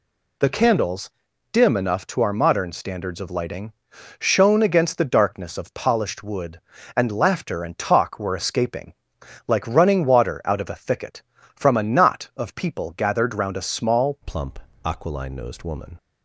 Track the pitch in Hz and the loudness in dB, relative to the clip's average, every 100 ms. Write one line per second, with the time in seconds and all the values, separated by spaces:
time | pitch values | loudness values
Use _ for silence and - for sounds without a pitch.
0 | _ _ _ _ 139 - 233 175 90 90 | _ _ _ _ -2 4 4 4 2 -4
1 | - _ _ _ _ 226 233 107 95 92 | -10 _ _ _ _ 4 4 4 0 -2
2 | - - 110 101 139 107 90 - - 92 | -2 0 0 2 2 2 -2 -8 -8 -6
3 | 92 87 90 90 85 90 110 _ _ - | -6 -8 -6 -4 -4 -8 -10 _ _ -20
4 | - - - - 196 214 214 165 165 - | -20 -6 -2 4 4 4 4 2 2 -2
5 | 139 120 101 - 87 - 87 - 147 113 | 2 4 2 0 -10 -8 -10 -2 0 0
6 | 104 - 104 98 85 82 _ - - - | -2 -8 -6 -6 -6 -12 _ -20 -4 -2
7 | 120 104 175 185 - 85 85 - - 151 | 0 2 2 0 -4 -6 -6 -10 2 2
8 | 90 - 104 90 - - 123 - - _ | 2 -4 -4 -4 -2 -2 -2 -4 -14 _
9 | _ _ - - - 110 117 127 185 196 | _ _ -20 -16 -2 -2 2 4 4 4
10 | 131 127 113 73 - 101 92 85 - 123 | 4 4 4 -2 -2 -2 -4 -10 -6 -6
11 | - - _ _ _ _ 143 120 107 139 | -6 -14 _ _ _ _ 2 2 0 4
12 | 175 - - - 113 - 175 - 85 85 | 4 2 -16 -8 -8 -6 -6 -6 -8 -2
13 | 104 104 120 104 98 92 - - 113 117 | -2 0 -2 -2 -4 -4 -6 -4 0 2
14 | 139 143 - 82 67 - - _ 82 78 | 0 -4 -8 -6 -8 -10 -20 _ -8 -6
15 | 82 73 67 65 60 - 82 78 - 87 | -8 -8 -8 -8 -10 -10 -10 -10 -12 -18
16 | _ _ | _ _